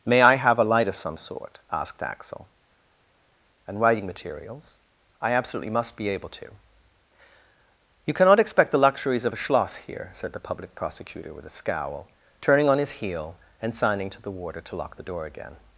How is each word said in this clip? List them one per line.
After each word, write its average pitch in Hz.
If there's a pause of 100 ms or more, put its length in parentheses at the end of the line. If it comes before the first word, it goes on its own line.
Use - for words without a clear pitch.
"May 123
I 123
have 123
a 117
light 110
of 95
some 80
sort?" - (120)
asked -
Axel, - (1160)
"and 101
writing 113
materials? 87 (400)
I 113
absolutely 120
must 117
be 104
able 92
to" - (1600)
"You 151
cannot 190
expect 160
the 135
luxuries 131
of 110
a -
Schloss 117
here," -
said -
the -
Public -
Prosecutor -
with 76
a -
scowl, 73 (320)
turning 147
on 139
his 143
heel 85 (240)
and 117
signing 101
to -
the 104
warder 85
to -
lock 80
the 92
door 85
again. 73 (200)